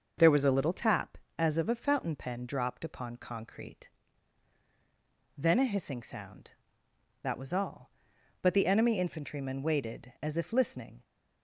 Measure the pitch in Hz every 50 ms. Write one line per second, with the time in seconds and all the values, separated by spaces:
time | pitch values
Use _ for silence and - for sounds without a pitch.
0 | _ _ _ - 165 160 147 147 135 139 131 135 131 156 185 - - 226 190 147
1 | - - - - - _ _ - 165 160 147 160 160 190 240 - - 285 285 -
2 | - 170 151 - - 127 123 120 123 123 143 135 123 123 - - - 123 - -
3 | 127 120 120 - - - 120 113 113 - - - - - - _ - - _ _
4 | _ _ _ _ _ _ _ _ _ _ _ _ _ _ _ _ _ _ _ _
5 | _ _ _ _ _ _ _ - 139 165 175 233 269 247 202 202 - - 139 120
6 | - - - 107 101 98 101 - - - - _ _ _ _ _ _ _ _ _
7 | _ _ _ _ - 135 117 - 135 131 175 190 202 143 - - - _ _ _
8 | _ _ _ _ _ _ _ _ - 180 - 202 - - 196 214 233 240 226 180
9 | 180 170 - - 147 - - 143 135 135 131 135 135 160 156 147 113 113 117 -
10 | - - - _ - 151 143 165 165 - 220 254 247 - - 131 113 113 113 117
11 | - _ _ _ _ _ _ _